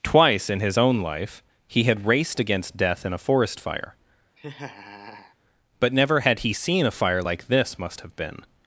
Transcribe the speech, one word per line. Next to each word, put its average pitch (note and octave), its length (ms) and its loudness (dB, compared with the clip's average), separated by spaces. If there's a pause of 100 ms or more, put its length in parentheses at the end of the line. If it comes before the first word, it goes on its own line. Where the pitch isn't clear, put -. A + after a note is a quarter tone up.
Twice D3 460 4
in G2 100 -2
his G2+ 200 0
own B2 220 4
life D#2+ 420 -8 (240)
he A#2 160 2
had G#2+ 240 2
raced C3+ 320 0
against G2+ 380 -2
death F2+ 280 0
in F#2 80 -4
a F2 60 -6
forest C3 400 0
fire. - 360 -10 (1800)
But B2 140 2
never C#3 280 2
had B2+ 220 2
he A2 120 -2
seen F3 320 0
a A2 60 2
fire F2+ 320 0
like F2 260 -6
this B2+ 300 0
must F2 240 -10
have - 160 -18
been. D#2+ 280 -10 (220)